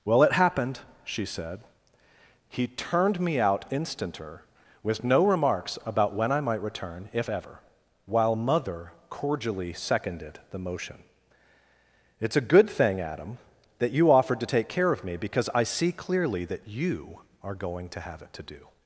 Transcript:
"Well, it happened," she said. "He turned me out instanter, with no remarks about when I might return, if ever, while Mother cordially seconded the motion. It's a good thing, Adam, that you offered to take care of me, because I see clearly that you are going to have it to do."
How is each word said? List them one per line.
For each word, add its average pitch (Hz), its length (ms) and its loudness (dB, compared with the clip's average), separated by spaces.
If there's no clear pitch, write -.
"Well, 117 200 8
it 151 100 6
happened," 147 460 2
she - 220 -4
said. 87 340 -8
"He 127 180 -2
turned 180 520 0
me 170 200 0
out 101 300 2
instanter, 90 720 -6
with 107 220 -2
no 131 200 6
remarks 151 600 2
about 107 280 2
when 113 180 0
I 147 100 0
might 113 220 -2
return, 95 500 -8
if 117 160 -2
ever, 95 320 -6
while 113 320 2
Mother 113 560 -2
cordially 113 640 -2
seconded 87 680 -4
the 92 80 -8
motion. 90 440 -8
It's 113 160 0
a 120 140 0
good 214 180 8
thing, 98 320 2
Adam, 80 380 -8
that 120 120 0
you 160 180 4
offered 127 300 6
to 120 60 -2
take 113 260 0
care 180 240 0
of 113 120 -4
me, 87 120 -6
because 107 380 -2
I 120 80 4
see 170 300 0
clearly 160 520 -2
that - 220 -8
you 104 540 -6
are 98 120 -8
going 87 360 -6
to - 100 -10
have 80 200 -12
it - 140 -20
to - 80 -14
do." 73 240 -18